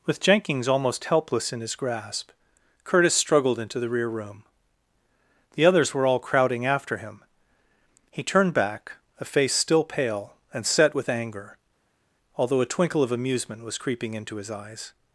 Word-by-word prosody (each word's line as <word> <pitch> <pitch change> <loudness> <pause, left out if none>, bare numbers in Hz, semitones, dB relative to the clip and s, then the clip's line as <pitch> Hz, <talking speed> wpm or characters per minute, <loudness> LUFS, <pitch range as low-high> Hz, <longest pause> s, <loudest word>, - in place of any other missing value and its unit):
With 155 -1 -1
Jenkins 185 - +3
almost 130 -2 0
helpless 155 -8 0
in 120 - -8
his 115 0 -5
grasp, 115 -6 -6 0.5
Curtis 175 -2 +4
struggled 135 -6 +3
into 115 -1 -7
the 120 -1 -4
rear 120 -1 -1
room. 105 -2 -10 1.1
The 155 - +3
others 180 -1 +6
were 135 -3 0
all 130 -1 +3
crowding 130 -2 +1
after 140 0 -1
him. - - -15 0.9
He - - -8
turned 190 -3 +3
back 105 -3 -2 0.3
a - - -9
face 135 -3 +1
still 160 -1 +4
pale 110 -8 -5 0.2
and 110 - -7
set 150 +7 +4
with 135 -4 -4
anger, 115 -4 -6 0.8
although 125 +1 +1
a - - -1
twinkle 165 -3 0
of 125 -2 -1
amusement 120 -3 -4
was 110 -2 -7
creeping 120 -4 -6
into 110 0 -10
his 105 +2 -10
eyes. 105 +1 -12
125 Hz, 160 wpm, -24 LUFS, 110-145 Hz, 1.1 s, others